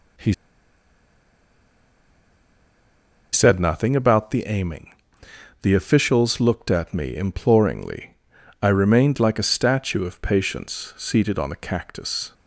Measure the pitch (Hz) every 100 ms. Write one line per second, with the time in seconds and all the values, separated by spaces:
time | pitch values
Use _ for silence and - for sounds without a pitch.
0 | _ _ 113 98 _ _ _ _ _ _
1 | _ _ _ _ _ _ _ _ _ _
2 | _ _ _ _ _ _ _ _ _ _
3 | _ _ _ - 123 92 85 78 113 139
4 | 127 107 - 127 - 104 90 73 - _
5 | _ _ - - - _ 101 95 - 147
6 | - 123 120 - 117 110 - 87 82 85
7 | 67 62 95 - 120 113 101 55 50 50
8 | - _ _ _ - _ 101 98 98 117
9 | 139 135 113 107 - - 120 131 - 104
10 | 90 - - 98 95 - - - - -
11 | - 113 107 95 69 - - 90 - -
12 | - - - _